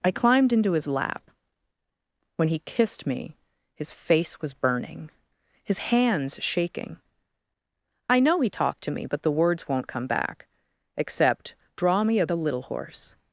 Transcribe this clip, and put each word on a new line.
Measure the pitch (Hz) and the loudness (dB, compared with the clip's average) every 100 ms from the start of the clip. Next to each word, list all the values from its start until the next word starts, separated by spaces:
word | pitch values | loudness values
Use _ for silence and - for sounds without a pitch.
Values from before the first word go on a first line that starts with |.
I | 190 | 0
climbed | - 233 262 262 | 2 4 6 6
into | 226 208 | 4 4
his | 165 147 | 2 0
lap. | 135 - - _ _ _ _ _ _ _ _ _ _ _ | -2 -2 -6 _ _ _ _ _ _ _ _ _ _ _
When | - 160 | -2 0
he | 165 | 0
kissed | - - 226 - | -4 0 0 0
me | - - - - _ _ _ | -4 -4 -8 -14 _ _ _
his | _ 151 | _ -10
face | - - 160 170 - | -10 2 2 2 -6
was | 147 | -10
burning, | - 127 123 - - 156 _ _ _ _ _ | -2 0 0 -4 -12 -14 _ _ _ _ _
his | - 196 | -4 -4
hands | - 240 247 180 135 - | 0 2 2 0 -2 -6
shaking. | - - 175 - - - _ _ _ _ _ _ _ _ _ _ - | -4 -2 -2 -6 -12 -14 _ _ _ _ _ _ _ _ _ _ 0
I | 254 | 4
know | 269 349 | 4 4
he | 247 | 0
talked | - 135 - | 0 -2 -2
to | - | -6
me, | 147 131 | -6 -4
but | 147 | -2
the | 156 | 0
words | 147 170 170 - | 2 2 0 -2
won't | 135 - | -4 -2
come | 120 123 | -6 -2
back. | 117 - - - _ _ _ _ - | -2 -4 -8 -20 _ _ _ _ -8
Except | 156 - 139 120 - - _ - | -6 2 2 2 -6 -20 _ -2
'Draw | 180 190 | 0 2
me | 214 226 | 2 2
a | 160 | 0
a | |
little | 170 156 127 | 0 0 -2
horse.' | - 120 - - - _ _ | -6 -8 -8 -14 -16 _ _